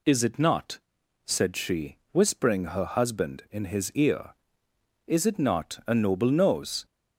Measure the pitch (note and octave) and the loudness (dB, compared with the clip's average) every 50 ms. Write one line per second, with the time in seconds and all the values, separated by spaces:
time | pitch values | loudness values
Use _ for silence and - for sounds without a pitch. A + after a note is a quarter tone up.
0 | _ D3+ C#3 A#2+ A#2+ A2+ - - D3+ E3 B2 D2 - - - - _ _ _ _ | _ 2 2 2 2 -2 0 0 0 2 0 0 -4 -10 -18 -18 _ _ _ _
1 | _ _ _ _ _ - - - G2+ F2+ F#2 - - - F#2+ D#2+ D2+ C#2 - _ | _ _ _ _ _ -8 -2 -2 -2 -2 -2 -6 -4 -4 -4 -4 -4 -8 -14 _
2 | _ _ - E3 G#3 G#3 - _ - B2 G#2 F#2 F2+ D#2+ E2+ G2 F2+ - - B2 | _ _ 2 2 2 2 0 _ 0 2 2 0 -2 -4 -4 -4 -4 -2 0 0
3 | B2 A#2+ A2+ F#2+ F2+ C#2+ C2+ - - _ - G#2+ G#2 F2 F#2+ G2+ F#2+ - _ - | 0 0 0 -4 -4 -4 -4 -14 -16 _ -8 -8 -8 -4 -4 -4 -4 -4 _ 2
4 | D3+ C3+ F#2 - - - - _ _ _ _ _ _ _ _ _ _ _ _ _ | 2 2 2 -2 -6 -14 -18 _ _ _ _ _ _ _ _ _ _ _ _ _
5 | _ - D#3 E3+ - A3+ G#3+ - C#3+ A#2+ F2+ E2 - _ - - _ - A#2 A#2 | _ -2 -2 0 0 0 0 2 2 2 2 0 -2 _ -14 -10 _ 0 2 2
6 | G#2+ G2 F#2+ F#2 A2+ B2+ C#3+ E3 G3 F3 G#2+ D2 C#2 - - - - _ _ _ | 4 2 2 2 2 2 4 4 4 2 2 0 -4 -8 -10 -10 -10 _ _ _
7 | _ _ _ | _ _ _